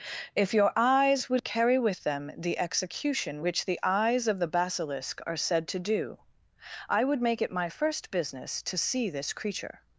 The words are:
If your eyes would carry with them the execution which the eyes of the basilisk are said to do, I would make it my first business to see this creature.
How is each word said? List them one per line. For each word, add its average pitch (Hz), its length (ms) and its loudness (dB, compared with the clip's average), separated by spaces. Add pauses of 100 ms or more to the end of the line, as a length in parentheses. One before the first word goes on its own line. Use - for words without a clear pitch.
(340)
If 196 180 2
your 208 220 6
eyes 269 540 4
would 254 140 2
carry 240 340 4
with 226 260 0
them 143 340 -2
the 170 200 -2
execution 180 840 -2
which 180 240 -2
the 180 180 -2
eyes 226 440 2
of 202 120 0
the 180 80 2
basilisk 170 800 -2
are 165 120 -4
said 160 320 0
to 185 100 -4
do, 180 380 -2 (720)
I 214 140 4
would 269 180 2
make 233 200 0
it 220 100 -2
my 180 180 -2
first - 440 -2
business 143 520 -4
to - 140 -4
see 240 320 -2
this 139 240 -4
creature. - 480 -6 (160)